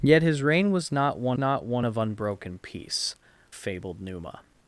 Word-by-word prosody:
Yet 155 +3 +8
his 155 -4 +3
reign 170 +8 +4
was 175 -4 -1
not 140 -2 +1
one 125 0 0
not 135 -1 0
one 120 0 -1
of 115 -1 -1
unbroken 105 -4 -4
peace, - - -3 0.4
fabled 95 -1 -8
Numa. 95 -3 -12
125 Hz, 165 wpm, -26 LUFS, 100-145 Hz, 0.4 s, Yet